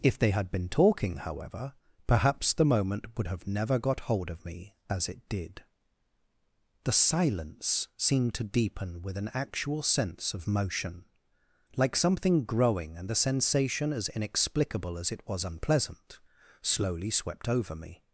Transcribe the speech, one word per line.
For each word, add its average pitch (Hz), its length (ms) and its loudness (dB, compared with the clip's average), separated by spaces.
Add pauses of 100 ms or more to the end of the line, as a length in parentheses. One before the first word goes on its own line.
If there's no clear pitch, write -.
If 135 140 4
they 110 140 4
had 98 200 0
been 90 180 -2
talking, 151 480 4
however, 87 580 -8 (320)
perhaps 123 460 4
the 156 120 4
moment 104 520 2
would 98 100 -2
have 90 200 -6
never 110 320 0
got 131 240 0
hold 92 280 0
of 85 160 -10
me 87 300 -12 (120)
as 95 200 -2
it - 200 -12
did. 90 360 -6 (1200)
The 127 80 2
silence 117 960 0 (100)
seemed 123 380 2
to 123 80 -4
deepen 98 580 -2
with 95 160 -6
an 101 160 -4
actual 143 480 -4
sense - 520 -2
of 92 140 -6
motion, 95 560 -2 (720)
like 135 200 2
something 175 500 4
growing, 104 500 2
and 92 140 -8
the 113 60 0
sensation 135 760 0
as 120 160 -4
inexplicable 104 920 -2
as 87 140 -4
it - 160 -10
was 90 160 -4
unpleasant - 760 -2 (420)
slowly 95 480 -2
swept - 380 -4
over 117 280 -2
me. 82 260 -14 (120)